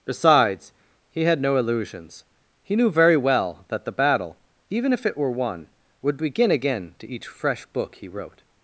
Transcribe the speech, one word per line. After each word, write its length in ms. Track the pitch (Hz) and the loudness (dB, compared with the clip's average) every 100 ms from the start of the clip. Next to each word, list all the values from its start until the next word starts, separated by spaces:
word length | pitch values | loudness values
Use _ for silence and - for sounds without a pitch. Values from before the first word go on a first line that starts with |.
Besides, 680 | - 123 165 147 113 95 - _ _ _ _ | -8 2 6 6 4 -2 -12 _ _ _ _
he 160 | 160 | -2
had 160 | 165 156 | 0 0
no 160 | 139 135 | 2 0
illusions; 680 | 117 117 101 90 82 - _ _ _ _ | 0 -2 -4 -10 -16 -20 _ _ _ _
he 120 | _ | _
knew 140 | 214 240 | 0 2
very 280 | 156 165 160 | 6 6 6
well 480 | 131 127 92 82 - | 4 2 0 -8 -8
that 160 | 110 | -6
the 60 | - | -6
battle, 460 | 101 143 127 85 - _ _ _ | 0 0 0 -2 -12 _ _ _
even 240 | 214 262 | -4 -2
if 120 | 262 | 0
it 120 | - - | -2 -2
were 140 | 139 | -2
won, 360 | 123 120 87 - _ _ _ | -2 -4 -6 -14 _ _ _
would 160 | 139 139 | -4 -2
begin 340 | 156 131 233 | -4 0 2
again 440 | 147 135 117 85 - | 2 0 -4 -8 -14
to 100 | - | -12
each 200 | 123 - | -12 -12
fresh 380 | - 143 120 - | -6 -4 -4 -6
book 300 | 131 95 - | -6 -6 -10
he 120 | 92 | -12
wrote. 360 | 87 80 _ _ _ | -10 -12 _ _ _